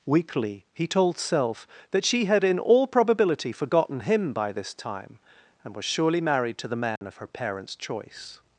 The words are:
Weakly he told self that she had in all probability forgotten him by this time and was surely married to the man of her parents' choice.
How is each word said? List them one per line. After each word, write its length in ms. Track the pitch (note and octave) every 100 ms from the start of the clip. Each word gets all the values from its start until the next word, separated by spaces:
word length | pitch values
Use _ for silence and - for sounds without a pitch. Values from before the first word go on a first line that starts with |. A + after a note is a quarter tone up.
Weakly 580 | - D3+ E3 C#3+ G#2+ G2+ _
he 140 | - E3+
told 300 | F#3+ F3+ E3
self 500 | - D#3+ A#2+ A2 - - -
that 140 | F#3+
she 200 | - A#3+
had 180 | G3 G#3
in 160 | F#3+ F#3
all 280 | - A#3+ C4
probability 640 | B3+ A#3 A3+ F#3+ D3 C3
forgotten 500 | - C3+ E3+ - C3+
him 320 | A2 A3 F3+
by 180 | A2+ G#2
this 220 | G2+ G2
time 440 | - A#2+ G2 - A2+ _ - _ _
and 120 | B2 G#2
was 100 | -
surely 360 | - D#3+ E3+
married 360 | E3 C3+ A#2+ A2
to 80 | A2+
the 80 | A#2
man 300 | A#2+ A2 G2
of 100 | -
her 120 | G#2
parents' 480 | - A#2 G2 F#2 -
choice. 640 | - A2+ - - - - _